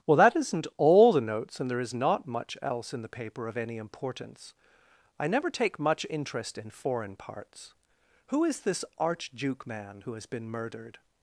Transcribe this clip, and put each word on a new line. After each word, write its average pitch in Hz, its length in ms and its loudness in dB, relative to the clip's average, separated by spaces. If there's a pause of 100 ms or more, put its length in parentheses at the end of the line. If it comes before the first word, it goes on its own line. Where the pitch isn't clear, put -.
Well, 151 100 8
that 202 180 8
isn't 233 320 -2 (100)
all 190 340 10
the 156 100 4
notes 110 380 -4
and 131 100 -2
there 123 100 -2
is 120 140 -4
not 143 340 0
much 117 340 -6
else 123 320 -6
in 123 80 -8
the 113 60 -10
paper 113 400 -10
of 113 100 -6
any 117 200 -6
importance. 117 760 -10 (640)
I 147 80 -2
never 277 220 0
take - 300 -4
much 151 300 0
interest 139 480 -6
in 110 140 -12
foreign 113 440 -6
parts. - 580 -16 (540)
Who 294 160 0
is 330 180 -2
this 180 220 -2 (140)
Archduke 135 680 -4
man 101 380 -12
who 123 80 -8
has 110 140 -12
been 113 220 -8
murdered?" 113 500 -10 (240)